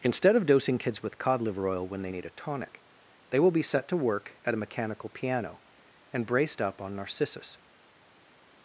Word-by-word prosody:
Instead 185 Hz, -, +6 dB
of 240 Hz, -6 st, +5 dB
dosing 135 Hz, -3 st, +5 dB
kids 120 Hz, -3 st, -4 dB
with 110 Hz, -, -7 dB
cod 130 Hz, -2 st, +2 dB
liver 100 Hz, -4 st, -2 dB
oil 90 Hz, -1 st, -2 dB
when 95 Hz, +1 st, -7 dB
they 95 Hz, -1 st, -6 dB
need 90 Hz, -1 st, -7 dB
a -, -, -10 dB
tonic, -, -, -8 dB, 0.5 s
they 130 Hz, -, +3 dB
will 185 Hz, +5 st, +8 dB
be 165 Hz, -2 st, +3 dB
set 140 Hz, -3 st, +1 dB
to 180 Hz, -, 0 dB
work 115 Hz, -9 st, -1 dB
at 120 Hz, -, +2 dB
a -, -, -1 dB
mechanical 110 Hz, 0 st, -5 dB
piano 130 Hz, +1 st, -3 dB, 0.5 s
and 120 Hz, -3 st, -2 dB
braced 135 Hz, +6 st, +2 dB
up 100 Hz, 0 st, -2 dB
on 100 Hz, 0 st, -8 dB
Narcissus. 100 Hz, 0 st, -3 dB
120 Hz, 195 wpm, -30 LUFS, 100-135 Hz, 0.5 s, will